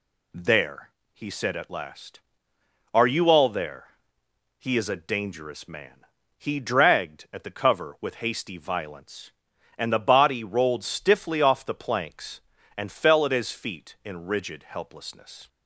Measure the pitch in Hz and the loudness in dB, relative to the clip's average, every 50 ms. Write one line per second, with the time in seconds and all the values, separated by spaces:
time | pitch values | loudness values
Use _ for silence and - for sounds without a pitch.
0 | _ _ _ _ _ _ - 90 87 120 113 107 82 73 71 - - _ _ _ | _ _ _ _ _ _ -16 -6 2 2 4 4 2 0 -8 -16 -20 _ _ _
1 | _ _ _ _ 110 101 - - - 98 85 85 78 _ 92 80 73 69 - - | _ _ _ _ -12 -12 -8 -4 -6 -4 -4 -6 -10 _ -10 -10 -10 -10 -14 -20
2 | - - _ _ _ _ _ _ _ _ _ _ _ _ _ _ _ _ - 113 | -20 -20 _ _ _ _ _ _ _ _ _ _ _ _ _ _ _ _ 4 4
3 | 120 123 131 165 175 165 160 151 135 123 101 101 87 76 67 65 - _ _ _ | 4 4 4 2 4 6 8 6 6 4 2 -4 -6 -6 -8 -14 -20 _ _ _
4 | _ _ _ _ _ _ _ _ _ _ _ _ _ 131 127 117 104 101 98 82 | _ _ _ _ _ _ _ _ _ _ _ _ _ -2 -2 0 0 -2 -6 -6
5 | _ - 107 101 104 101 82 80 78 76 73 - - - 80 76 69 64 65 _ | _ -6 -4 -4 -4 -6 -8 -10 -14 -14 -14 -16 -16 -16 -16 -16 -16 -18 _ _
6 | _ _ _ _ _ _ _ _ - 143 147 143 123 - 123 131 147 175 165 117 | _ _ _ _ _ _ _ _ -6 -6 -6 -6 -6 0 4 6 6 6 6 4
7 | 92 78 78 - - _ - 98 _ 95 _ - - 131 110 87 85 73 71 _ | 0 -6 -12 -20 -20 _ -16 -14 _ -14 _ 2 2 2 2 2 -4 -12 -10 _
8 | - 95 - - 117 117 113 - - - 95 85 76 - 90 87 78 76 73 71 | -10 -10 -8 -6 -8 -6 -6 -6 -10 -12 -14 -14 -8 -6 -6 -6 -6 -8 -14 -18
9 | _ - - - - - _ _ _ _ _ _ _ _ _ - 117 117 113 110 | _ -20 -20 -20 -20 -20 _ _ _ _ _ _ _ _ _ -6 -2 0 0 0
10 | 104 131 127 135 143 143 135 120 113 95 95 120 127 127 123 110 101 - - - | 4 6 6 6 6 4 2 -4 -8 -4 0 0 2 2 0 -2 -6 -8 -8 -2
11 | - 185 208 196 - 165 160 151 147 135 131 - - - 110 _ - - 117 101 | 2 2 2 2 2 -6 0 2 4 4 4 2 -2 -10 -10 _ -4 -4 -2 -2
12 | 85 76 _ - - - - - _ _ _ _ _ _ _ - 104 98 - - | -4 -6 _ -16 -16 -16 -16 -18 _ _ _ _ _ _ _ -10 -10 -10 -10 2
13 | - 156 160 156 151 139 131 123 107 - - - - 117 92 76 _ - - _ | 4 4 4 4 4 0 -2 -2 -2 -6 -12 -10 -10 -12 -12 -12 _ -20 -20 _
14 | _ 107 92 87 85 90 104 101 90 - 80 73 _ - - 92 82 _ - 78 | _ -14 -12 -12 -6 -4 -4 -4 -4 -8 -14 -16 _ -12 -10 -10 -10 _ -16 -16
15 | - - - - 50 - - - - _ _ _ _ | -16 -16 -16 -18 -20 -20 -20 -20 -20 _ _ _ _